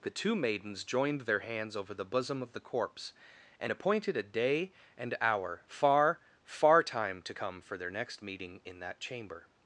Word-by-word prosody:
The - - -4
two 215 +3 0
maidens 105 - -2
joined 135 +7 0
their 120 - +2
hands 110 -1 -5
over 100 +1 -6
the 100 - -7
bosom 130 +6 -1
of 120 -1 -9
the - - -8
corpse - - -4 0.5
and - - -2
appointed 205 +1 +1
a - - 0
day 135 - +1 0.2
and 120 0 -4
hour 90 -6 +1
far, 150 +4 +5 0.2
far 160 +2 +8
time 105 - -3
to - - -8
come 90 -1 -7
for - - -9
their 90 -1 -5
next 110 +6 -6
meeting 95 -2 -10
in 90 -1 -14
that 90 0 -9
chamber. 120 -6 -9
115 Hz, 185 wpm, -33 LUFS, 95-145 Hz, 0.5 s, far